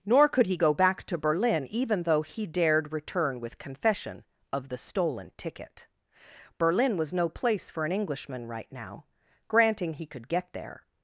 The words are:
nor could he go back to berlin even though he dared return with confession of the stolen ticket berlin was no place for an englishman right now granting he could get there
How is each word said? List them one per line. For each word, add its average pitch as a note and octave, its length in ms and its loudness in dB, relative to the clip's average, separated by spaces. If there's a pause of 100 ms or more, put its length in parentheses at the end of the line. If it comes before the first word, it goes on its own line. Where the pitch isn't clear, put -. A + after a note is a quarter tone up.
nor C4+ 240 6
could A3+ 180 4
he F3+ 100 0
go D#3 180 4
back F#3 300 2
to E3+ 140 -4
berlin D#3+ 520 0
even A3 340 -2
though D#3 180 4
he G#3 240 -6
dared D#3 460 2
return D3 480 -2
with A#2 180 -8
confession C3+ 680 -4 (280)
of - 160 -6
the B2+ 100 -6
stolen B2 580 -4
ticket - 520 -10 (720)
berlin F#3+ 380 2
was D#3+ 160 0
no F3 160 2
place G#3+ 420 -2
for D#3 160 -4
an D#3+ 60 -2
englishman C#3+ 540 -4
right A2+ 260 -8
now A#2 320 -12 (440)
granting G#3+ 460 2
he D3 120 -8
could A#2 220 -14
get - 260 -4
there - 320 -12 (180)